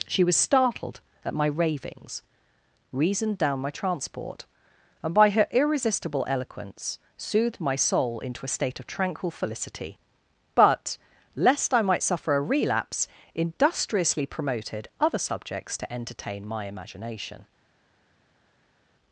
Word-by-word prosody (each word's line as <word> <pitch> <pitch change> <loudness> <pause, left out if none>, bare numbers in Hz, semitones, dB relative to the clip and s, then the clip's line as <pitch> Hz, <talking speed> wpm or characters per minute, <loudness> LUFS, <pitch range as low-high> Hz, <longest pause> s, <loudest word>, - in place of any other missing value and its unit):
She 185 - +3
was 175 -1 +4
startled 260 -3 +3 0.2
at - - -4
my 150 0 +1
ravings, 150 -1 -2 0.7
reasoned 200 +9 +1
down 145 -6 +1
my 140 +1 -2
transport, 175 -1 -5 0.6
and 160 - -2
by 210 +1 +9
her 210 +1 +4
irresistible 235 - +1
eloquence, 130 -7 -5 0.2
soothed 230 0 0
my 135 -4 +1
soul 120 -3 +2
into 125 +1 -7
a 135 - -2
state 130 - -2
of 130 - -13
tranquil 185 -2 -2
felicity; - - -6 0.6
but, - - +5 0.4
lest 270 0 +4
I 240 - +7
might 190 -3 +2
suffer 165 -5 +1
a 140 - +3
relapse, 270 - +1 0.3
industriously 170 - +2
promoted 120 -8 -5
other - - +3
subjects - - -4
to - - -8
entertain 115 -4 -7
my 110 -1 -5
imagination. 100 +3 -9
155 Hz, 120 wpm, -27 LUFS, 130-200 Hz, 0.7 s, by